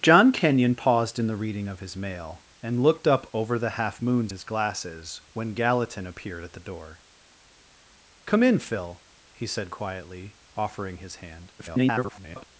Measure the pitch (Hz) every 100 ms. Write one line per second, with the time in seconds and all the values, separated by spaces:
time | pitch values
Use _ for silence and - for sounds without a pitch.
0 | - 170 247 254 160 131 123 120 131 120
1 | 113 - 113 107 107 104 101 92 95 95
2 | 98 90 80 78 _ _ 113 120 139 160
3 | 156 135 - 110 110 120 113 110 110 -
4 | 120 123 110 98 - 110 107 - 90 82
5 | 80 - - 113 113 104 117 123 117 -
6 | 92 87 104 85 85 95 87 85 80 87
7 | _ _ _ _ _ _ _ _ _ _
8 | _ _ - 214 254 220 - 107 87 87
9 | _ _ _ - 117 - 92 - 101 95
10 | 85 90 98 - _ - 107 - 95 90
11 | 95 - 87 82 87 - - 82 127 113
12 | 127 - 85 82 -